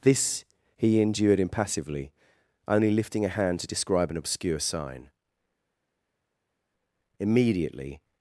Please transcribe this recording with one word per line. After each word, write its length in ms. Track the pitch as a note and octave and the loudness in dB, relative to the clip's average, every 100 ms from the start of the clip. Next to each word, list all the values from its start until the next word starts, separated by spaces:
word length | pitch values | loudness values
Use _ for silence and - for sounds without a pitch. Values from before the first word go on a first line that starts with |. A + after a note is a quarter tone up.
This 440 | C3+ C3+ - - - _ _ _ | 4 4 0 -6 -12 _ _ _
he 240 | A2+ A2 | 2 4
endured 380 | G#2+ G2+ G#2 F#2+ | 2 2 4 4
impassively, 720 | F2+ - G2+ - C#2+ C#2+ C#2 _ _ _ _ _ - | 2 -2 -4 -4 -6 -10 -10 _ _ _ _ _ 0
only 240 | G#2+ G#2+ | 2 4
lifting 340 | G#2+ A2 G#2+ G2+ | 2 0 -2 -2
a 40 | |
hand 300 | G#2+ F#2+ F2 | -2 -2 -2
to 80 | - | -6
describe 420 | - - F2+ F2 | -8 -2 0 0
an 80 | E2 | -4
obscure 420 | - - F#2 D#2 | -6 -6 -4 -2
sign. 500 | - E2 C#2 B1+ C2 _ _ _ _ _ _ _ _ _ _ _ _ _ _ _ _ _ _ _ _ _ | -4 -6 -8 -12 -18 _ _ _ _ _ _ _ _ _ _ _ _ _ _ _ _ _ _ _ _ _
Immediately 840 | G2+ A#2 A#2+ F#2 D2+ B1+ C2+ D2 _ _ | 2 4 4 2 -2 -6 -12 -14 _ _